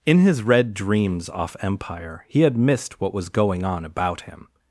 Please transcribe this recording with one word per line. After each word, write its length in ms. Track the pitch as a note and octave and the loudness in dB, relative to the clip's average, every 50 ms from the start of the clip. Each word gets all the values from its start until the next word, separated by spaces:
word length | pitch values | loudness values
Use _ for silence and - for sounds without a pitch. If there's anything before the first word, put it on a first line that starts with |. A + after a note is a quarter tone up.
| _ | _
In 140 | D3+ D#3 F3+ | 4 4 6
his 220 | F#3 G3 E3 A#2+ | 6 4 4 2
red 320 | G#2 A#2 A#2+ A#2+ B2 A#2 G#2 | 2 4 4 4 4 0 -4
dreams 560 | F#2+ G2 G2 G#2+ G#2+ G#2 G2 F2+ E2+ E2+ - | -6 -2 0 2 2 2 0 0 -4 -6 -8
off 260 | - F2+ E2+ E2+ - - | -6 -6 -6 -6 -6 -6
empire 640 | - F#2+ G2 F#2+ - - E2+ F2 E2+ E2 D#2+ - _ | -4 -4 -4 -4 -6 -12 -12 -12 -12 -14 -14 -16 _
he 140 | _ - C#3 | _ 2 2
had 160 | E3 D3 B2 | 2 4 4
missed 420 | A#2 A#2+ C3+ C#3 A#2+ - - - _ | 2 2 2 2 0 -4 -12 -8 _
what 140 | G2 F#2+ F#2+ | -6 -4 -4
was 160 | G2+ F2 - | -6 -8 -2
going 340 | - A2 G#2+ G2+ F#2 F2+ F#2 | 0 0 2 2 0 -2 -4
on 220 | F#2+ F2+ E2+ E2 | -4 -4 -6 -8
about 360 | D#2+ D#2+ - F2+ F2+ E2+ - | -10 -6 -4 -4 -4 -4 -6
him. 260 | - - E2 D#2+ - _ _ _ _ _ | -12 -18 -20 -20 -20 _ _ _ _ _